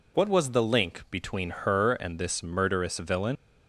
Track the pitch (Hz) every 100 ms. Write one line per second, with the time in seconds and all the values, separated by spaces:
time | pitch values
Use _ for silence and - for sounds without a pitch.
0 | _ - 202 190 139 120 113 120 90 -
1 | - 95 - 98 87 - - 98 110 123
2 | 87 85 87 - 85 87 95 95 87 -
3 | 87 92 104 135 _ _